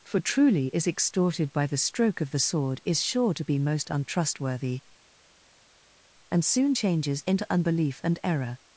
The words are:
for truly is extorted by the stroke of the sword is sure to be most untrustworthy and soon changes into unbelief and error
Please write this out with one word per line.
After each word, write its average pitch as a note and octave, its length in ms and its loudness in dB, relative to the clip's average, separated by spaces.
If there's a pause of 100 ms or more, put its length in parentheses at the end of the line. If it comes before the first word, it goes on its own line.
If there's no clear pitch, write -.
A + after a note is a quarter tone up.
for - 160 0
truly F3 540 2
is E3+ 140 0
extorted F3 640 0
by C#3+ 140 2
the C#3+ 100 -2
stroke - 440 0
of C#3+ 100 -2
the C#3+ 80 -2
sword C3+ 440 0
is - 200 0
sure B3 320 0
to D3+ 100 -6
be C#3+ 140 0
most D3 320 0
untrustworthy C3+ 920 -2 (1500)
and F3 140 2
soon C4+ 300 0
changes D#3+ 520 0
into F#3+ 260 0
unbelief E3 520 0
and E3+ 220 0
error C3 360 -2 (160)